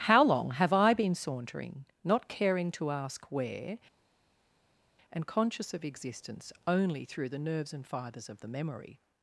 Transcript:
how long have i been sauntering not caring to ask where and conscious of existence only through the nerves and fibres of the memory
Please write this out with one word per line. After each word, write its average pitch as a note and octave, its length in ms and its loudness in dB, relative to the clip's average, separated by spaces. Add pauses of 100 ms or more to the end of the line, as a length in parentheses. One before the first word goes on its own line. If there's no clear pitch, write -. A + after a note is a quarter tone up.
how A#3 180 8
long C3+ 340 4
have F3+ 160 6
i G#3 220 6
been G#3 200 2
sauntering C3 720 -6 (200)
not G3+ 260 2
caring F3+ 420 0
to D3+ 180 -4
ask C#3 400 -6
where B2+ 480 -4 (1300)
and D#3+ 160 -6
conscious - 480 -2
of D#3+ 100 -8
existence B2 680 -10 (160)
only F3 360 2
through C3 260 -6
the C#3 80 -6
nerves D#3 360 -4
and C3+ 100 -10
fibres A#2+ 460 -8
of G#2 120 -14
the A2 80 -10
memory C3+ 520 -8 (220)